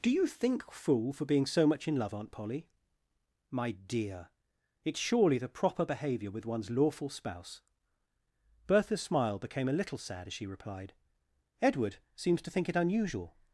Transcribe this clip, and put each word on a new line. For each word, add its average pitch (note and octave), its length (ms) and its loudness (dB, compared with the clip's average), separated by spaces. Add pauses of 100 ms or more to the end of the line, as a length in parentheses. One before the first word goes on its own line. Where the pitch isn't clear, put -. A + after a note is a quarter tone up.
"Do A#3 80 4
you E4+ 160 4
think - 460 -2
fool B2+ 420 2
for D3 120 -6
being C#3 200 4
so D#3 220 4
much D3+ 200 2
in D#3 80 0
love, A2+ 160 0
Aunt G#2+ 200 -8
Polly?" A2+ 360 -8 (840)
"My A#2+ 180 -2
dear, F#2+ 600 -4 (520)
it's D#3 160 -2
surely F#3+ 380 4
the B2 100 -4
proper - 380 0
behaviour A#2+ 460 -4
with G#2 120 -8
one's A2+ 280 -4
lawful C#3+ 360 2
spouse." - 540 -10 (1040)
Bertha's G3+ 360 2
smile A#2 360 2
became B2+ 320 -4
a C#3 80 0
little D#3+ 220 -4
sad F2+ 280 -10
as G#2 60 -12
she - 140 -8
replied G2 480 -10 (680)
"Edward C#3+ 380 0 (180)
seems F3 280 0
to F3 60 -10
think F3+ 200 -2
it F3 80 0
unusual." F3 580 0 (180)